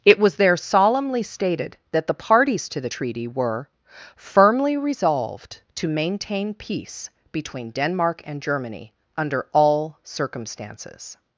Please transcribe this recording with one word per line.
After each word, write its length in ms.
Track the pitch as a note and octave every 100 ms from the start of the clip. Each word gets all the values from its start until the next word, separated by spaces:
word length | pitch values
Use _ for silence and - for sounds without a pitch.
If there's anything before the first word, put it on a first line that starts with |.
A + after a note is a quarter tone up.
It 160 | G3+ G3
was 160 | G#3
there 220 | - G3 F3
solemnly 640 | - G3 G3+ C4 C#4 B3+
stated 540 | G#3 - F#3 E3+ C#3 - _
that 160 | D#3+ D#3+
the 60 |
parties 540 | D3+ - A3+ C#4 G3+ -
to 120 | D3
the 80 | B2+
Treaty 400 | - B2+ A#2+ A#2+
were 420 | C3 A#2+ A2+ C#3+ _ _ - -
"firmly 640 | _ - G3 G3+ B3 C#4+ C#4+
resolved 840 | C#4+ C#4 F3 C#3+ A2 G2 - - _
to 120 | - E3
maintain 680 | D#3 D#3+ G3+ - G3+ G#3
peace 580 | G#3 - F3 - - - _ _
between 400 | D#3 - C3 A#2
Denmark 500 | A2+ D3 F#3 E3+ E3
and 160 | - C#3+
Germany 520 | D3 C#3+ A#2+ G#2+ G#2+ _ _ -
under 300 | D3+ C3 -
all 460 | D3+ D3+ D3 D#3 -
circumstances." 1160 | - - C3+ C3 A2+ - G#2+ G#2+ - G1+ - - _